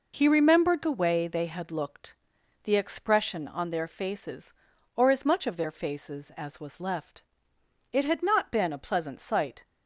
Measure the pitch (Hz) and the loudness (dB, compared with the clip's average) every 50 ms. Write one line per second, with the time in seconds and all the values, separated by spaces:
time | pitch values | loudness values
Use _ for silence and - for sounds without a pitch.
0 | _ _ - - 285 294 302 302 294 302 330 339 339 349 349 294 - 320 277 180 | _ _ 0 2 4 6 6 6 6 8 8 6 6 4 2 2 0 -4 0 2
1 | 175 170 170 170 170 170 165 165 170 165 160 180 165 - 160 156 143 - _ - | 2 2 2 2 0 -2 -2 -2 -4 -2 -4 -8 -8 -6 -4 -4 -4 -6 _ -20
2 | - - - _ _ _ _ _ _ _ _ _ _ - 208 208 196 - - - | -20 -20 -20 _ _ _ _ _ _ _ _ _ _ 0 0 0 0 -2 -12 -10
3 | _ - 214 214 208 - - 165 151 - - 165 175 175 165 160 160 165 _ - | _ 2 2 2 2 -2 -6 -8 -10 -8 -6 -6 -4 -2 -2 -4 -4 -6 _ -6
4 | 196 190 202 196 - 160 131 151 - - _ _ _ _ _ _ _ _ _ - | -6 -6 -6 -8 -10 -12 -12 -12 -14 -20 _ _ _ _ _ _ _ _ _ 2
5 | 247 262 269 - - 277 330 - - 254 175 170 165 156 - - - 147 143 143 | 4 4 4 2 2 0 0 0 -2 -6 -4 -4 -4 -6 -4 -6 -6 -6 -6 -6
6 | - - 143 143 143 - - - 151 143 - - 151 143 - - 175 190 185 160 | -8 -12 -12 -12 -12 -14 -12 -12 -12 -12 -10 -12 -14 -14 -12 -8 -6 -6 -6 -6
7 | - _ _ - _ _ _ _ _ _ _ _ _ _ _ _ _ _ - 262 | -8 _ _ -20 _ _ _ _ _ _ _ _ _ _ _ _ _ _ -2 -2
8 | 277 285 320 - 349 381 440 403 - _ - 220 190 165 147 139 - - 208 175 | 0 0 -2 0 0 2 2 0 0 _ -2 -2 0 0 -4 -8 -6 -2 -2 -2
9 | 156 147 127 127 - - 226 190 151 131 - - _ _ _ _ _ | -2 -4 -12 -14 -8 -2 0 0 0 -2 -6 -16 _ _ _ _ _